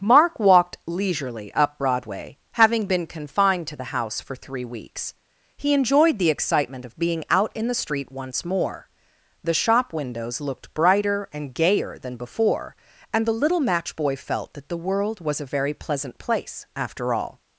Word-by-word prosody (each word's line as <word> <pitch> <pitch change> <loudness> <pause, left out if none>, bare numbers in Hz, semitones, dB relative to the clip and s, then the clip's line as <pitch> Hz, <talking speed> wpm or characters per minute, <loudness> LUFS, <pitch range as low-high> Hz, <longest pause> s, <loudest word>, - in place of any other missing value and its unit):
Mark 290 +10 +7
walked 180 -4 +6
leisurely 145 - -3
up 145 0 +2
Broadway. 125 -3 -3
Having 225 -2 +5
been 180 -3 0
confined 165 +3 +1
to 150 - -6
the 130 -2 -8
house 110 -2 -2
for 135 - -9
three 130 -1 -8
weeks, 120 -2 -7 0.4
he 290 0 +1
enjoyed 280 +1 +5
the 175 -4 +3
excitement 135 -4 0
of 120 - -17
being 170 -1 -1
out 190 +5 +4
in 225 +2 -2
the 245 - 0
street 140 - -2
once 135 +2 -5
more. 190 +2 -2 0.5
The 165 - +1
shop 230 +7 +3
windows 120 -5 -4
looked 140 -3 -7
brighter 200 +4 +3
and 145 -3 -7
gayer 175 +5 +2
than 125 -1 -8
before, 125 - -1 0.3
and 225 0 +1
the 225 0 +1
little 330 +4 +3
match 175 - 0
boy 145 -3 0
felt - - -5
that 145 -1 -14
the 170 - -3
world 200 +4 -2
was 150 -2 -2
a 140 0 -6
very 140 +2 0
pleasant 140 -4 -5
place - - -3
after - - -3
all. - - -4
165 Hz, 175 wpm, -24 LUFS, 135-205 Hz, 0.5 s, Mark